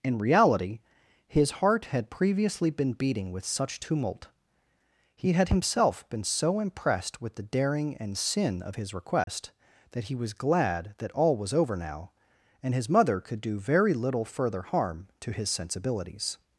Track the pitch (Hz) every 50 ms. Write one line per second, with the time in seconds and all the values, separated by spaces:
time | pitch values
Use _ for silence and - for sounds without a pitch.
0 | - 135 123 110 104 117 156 202 - 156 113 87 87 95 110 - _ _ _ _
1 | _ _ _ _ _ _ - 151 147 143 - - 185 196 220 220 - - - 123
2 | 110 _ - - 185 196 196 196 214 202 - - 170 160 151 - 143 135 113 -
3 | 135 135 127 107 95 92 90 92 - - - - 135 - - - - - 160 151
4 | 127 95 - - - - _ _ _ _ _ _ _ _ _ _ _ _ _ _
5 | _ _ _ _ - 185 170 175 190 - - 185 - - - 233 226 139 92 -
6 | - _ - 110 - - - - - 160 190 214 214 190 - - - 151 110 92
7 | - - - - 120 113 _ - 104 107 - 131 135 139 147 147 151 151 131 -
8 | 110 104 98 - - - - 208 202 131 92 90 87 90 - - 107 95 98 90
9 | - - - 160 92 - - - - - _ _ _ _ _ _ _ _ - 123
10 | 110 98 135 120 120 107 104 _ - 139 165 180 143 98 87 85 85 104 104 _
11 | 117 104 - 139 156 165 139 104 104 98 135 165 165 120 104 87 85 78 73 76
12 | 87 - _ _ _ _ _ _ _ _ _ _ - 131 127 131 117 110 170 220
13 | 220 143 101 92 - - 117 107 - 113 107 101 98 123 147 180 208 214 160 117
14 | 117 131 131 117 113 - - - 131 117 98 92 90 - - 170 120 90 80 82
15 | 98 - _ _ - 135 - - 107 - - - 87 87 - 90 95 127 120 101
16 | 85 90 - - - - - _ _ _ _